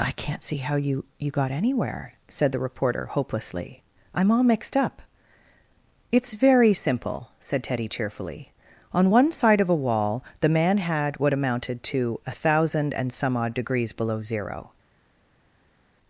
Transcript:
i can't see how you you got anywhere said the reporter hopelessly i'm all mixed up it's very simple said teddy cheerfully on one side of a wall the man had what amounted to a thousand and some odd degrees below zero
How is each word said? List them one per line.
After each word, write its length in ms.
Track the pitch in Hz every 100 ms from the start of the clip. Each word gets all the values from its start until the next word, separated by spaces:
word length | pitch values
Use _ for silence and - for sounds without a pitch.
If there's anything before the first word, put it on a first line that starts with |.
i 80 | 120
can't 300 | - - -
see 160 | - 147
how 180 | 131 147
you 280 | 143 135 - _
you 120 | 143
got 220 | 143 131
anywhere 640 | 139 226 269 123 - - _ _
said 220 | - 143
the 60 | 131
reporter 520 | 131 - 127 127 127
hopelessly 720 | 143 135 110 - 87 - - _ _ _
i'm 160 | - 190
all 140 | 233
mixed 320 | 247 220 - 269
up 260 | 262 - - _ _ _ _ _ _ _ _ _ _
it's 220 | 247 -
very 380 | 214 269 254 226
simple 580 | 190 - 123 98 - 117 _
said 240 | - 135
teddy 240 | - 123 110
cheerfully 600 | - 107 - 92 71 143 _ _ - _
on 180 | 175 190
one 240 | 220 294
side 300 | - 226 208
of 80 | 180
a 120 | 165
wall 400 | 131 113 104 117 - -
the 80 | 156
man 260 | 160 170 202
had 420 | 175 156 147 143
what 140 | 143
amounted 500 | 139 139 123 - 123
to 360 | - 135 120 113 -
a 60 |
thousand 600 | - 160 151 160 165 147
and 180 | - 127
some 280 | - 131 123
odd 160 | 117
degrees 400 | 117 113 127 117
below 260 | - 113 110
zero 520 | 110 110 98 - - _ _ _ _ _ _ _ _ _ _ _ _ _